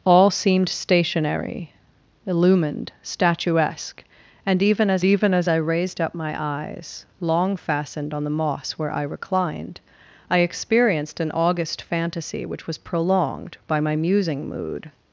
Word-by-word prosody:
All 185 +2 +8
seemed 185 -1 +3
stationary, 170 -2 0 0.6
illumined, 175 -4 +2
statuesque, 170 -2 0 0.4
and 190 -2 +2
even 210 +1 +3
as 185 -1 +2
even 195 +1 +4
as 180 -1 +2
I 165 - +4
raised 165 +3 -1
up 165 - -1
my 160 -3 -5
eyes, 150 +2 -7
long 180 +3 +1
fastened 150 -1 -4
on 150 0 -3
the 150 - -3
moss 150 -3 -2
where 155 -2 -4
I - - -2
reclined, 180 +3 -4 0.5
I 180 - +4
experienced 175 -2 +2
an 160 -2 -2
august 170 0 0
fantasy 170 -1 -4
which - - -9
was 160 - -5
prolonged 180 +1 -1
by 155 -1 +1
my 155 0 0
musing 165 -3 0
mood. - - -8
170 Hz, 140 wpm, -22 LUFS, 155-185 Hz, 0.6 s, All